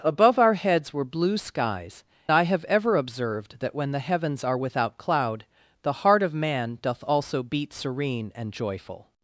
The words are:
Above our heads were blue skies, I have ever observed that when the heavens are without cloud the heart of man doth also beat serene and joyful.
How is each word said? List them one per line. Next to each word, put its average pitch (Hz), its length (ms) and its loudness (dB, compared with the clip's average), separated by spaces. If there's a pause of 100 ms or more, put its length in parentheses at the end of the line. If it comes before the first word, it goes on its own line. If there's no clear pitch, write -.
Above 208 360 6
our 220 160 6
heads 170 360 0
were 143 140 -2
blue 170 320 0
skies, 101 640 -4 (280)
I 160 120 6
have 170 220 0
ever 214 300 2
observed 117 640 -4
that - 160 -6
when 139 160 -2
the 139 80 -2
heavens 156 440 -2
are 127 140 0
without 123 400 -2
cloud 120 480 -2 (380)
the 139 180 -2
heart 202 220 6
of 165 100 -2
man 135 480 -2
doth 123 260 -4
also 143 360 0
beat 147 280 -4
serene 127 640 -6
and 113 160 -8
joyful. 98 580 -8 (140)